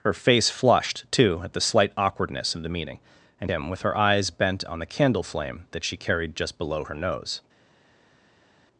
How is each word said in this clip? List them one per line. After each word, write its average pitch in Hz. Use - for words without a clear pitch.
Her 101
face 120
flushed, -
too, 90
at 92
the 90
slight 101
awkwardness 98
of 85
the 82
meeting, 76
and 101
him 80
with 90
her -
eyes 101
bent 95
on 82
the 82
candle 110
flame 73
that -
she -
carried 82
just 82
below 76
her 78
nose. 76